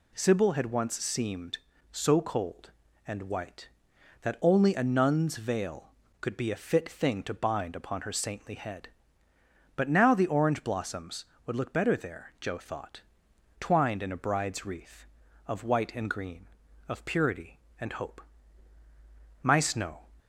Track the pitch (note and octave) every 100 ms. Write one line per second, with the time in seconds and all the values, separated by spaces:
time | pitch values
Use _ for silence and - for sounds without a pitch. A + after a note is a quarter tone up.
0 | _ - - F#3 G#3+ C#3+ B2 A#2+ A2+ -
1 | - - A2 F#2+ F2 - _ _ _ -
2 | - D#3 D#3+ A#2+ F2+ - - _ _ _
3 | - G#2 F#2+ G2 F2 - - _ _ _
4 | - - A#2 - E3+ G3 G3 F3 B2+ B2+
5 | C3+ D3+ D#3+ C#3 A2+ A#2 F#2+ D2 - _
6 | _ _ - - A#2 G2+ - E3 D#3+ -
7 | D3 G2+ - G#2+ A2 A2 F2 E2+ - G2
8 | G#2+ - - G#2 - G#2 A2 F#2 - _
9 | _ _ _ _ _ _ _ - C3+ E3
10 | B3 A3 F3+ D3 D#3 D3 - F#2+ - F2+
11 | F2 - - _ - A#2 B2+ D#3 A3 -
12 | F2 E2 - _ G#2 F2 - D2+ - -
13 | _ _ _ _ _ _ - E3+ C3+ G2+
14 | F#2+ F2+ G#2 G2+ G2+ F#2 G#2 E2+ - -
15 | - - - - - G#2 A2+ A#2+ A2 B2+
16 | G#2+ G2+ F#2 E2+ - - _ - - B2
17 | - E3+ D3 F2+ E2+ - _ - A#2 -
18 | G2+ - - - - - - - - -
19 | - - - - B2 D3+ D3+ A2+ F2 -
20 | - -